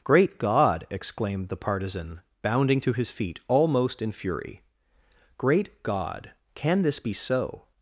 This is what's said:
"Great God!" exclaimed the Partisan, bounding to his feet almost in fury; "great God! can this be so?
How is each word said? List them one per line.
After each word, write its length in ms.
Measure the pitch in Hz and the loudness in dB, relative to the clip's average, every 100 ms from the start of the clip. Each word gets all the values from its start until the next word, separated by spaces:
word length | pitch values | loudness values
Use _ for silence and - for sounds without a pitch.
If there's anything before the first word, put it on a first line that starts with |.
"Great 360 | - 160 190 - | 6 4 4 0
God!" 480 | 110 120 135 85 - | 0 4 4 2 -6
exclaimed 600 | 98 - - 104 98 92 | -8 -8 -4 -4 -4 -6
the 80 | 95 | -6
Partisan, 640 | - 98 95 92 82 82 _ _ | -4 -4 -4 -6 -10 -14 _ _
bounding 400 | 104 120 139 135 | 0 2 2 2
to 140 | 131 | 2
his 180 | 120 117 | 0 -4
feet 300 | - 95 78 - | -2 -6 -6 0
almost 520 | 131 160 131 127 - | 2 4 2 0 -2
in 120 | 110 | -6
fury; 480 | - 95 82 - - _ _ _ _ _ _ _ - | -4 -6 -6 -8 -16 _ _ _ _ _ _ _ -2
"great 460 | 127 170 202 _ | 2 2 0 _
God! 480 | - 98 82 50 - _ _ | -4 -2 -4 -8 -14 _ _
can 300 | - 147 190 | -4 0 2
this 160 | 165 - | 2 0
be 160 | 117 | -4
so? 500 | 101 - 127 92 - _ _ | -6 0 0 0 -8 _ _